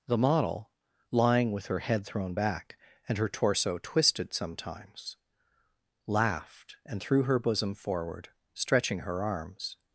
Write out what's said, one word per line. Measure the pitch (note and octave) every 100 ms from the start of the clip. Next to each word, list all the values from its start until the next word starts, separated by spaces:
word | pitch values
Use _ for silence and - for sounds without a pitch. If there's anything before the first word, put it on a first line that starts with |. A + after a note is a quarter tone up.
| -
The | A#2
model, | C3 D#3+ F#2 F#2 A2 _ _ _ _
lying | A#2+ A#2+ A#2+ A#2
with | G2+ -
her | F2+
head | - A2
thrown | G2 G#2+ F#2+
back | F2+ G#2+ E2+ - - - _ -
and | F#2+
her | -
torso | - G#2+ G2 G2+ F2
twisted | - D#3+ D#3 - F2+
sometimes | - F2 D#2+ - E2+ G2 - - - _ _ _ _ _ _ _ _ -
laughed | G#2+ A2+ D#2+ - - - -
and | - G2+
threw | - C#3
her | C3 B2+
bosom | A#2 G#2 G2+
forward, | G2+ - F2+ E2+ F2 - _ _
stretching | - - B2+ - F#2
her | F#2+ F2+
arms. | G#2+ F2+ D#2+ G2 - - _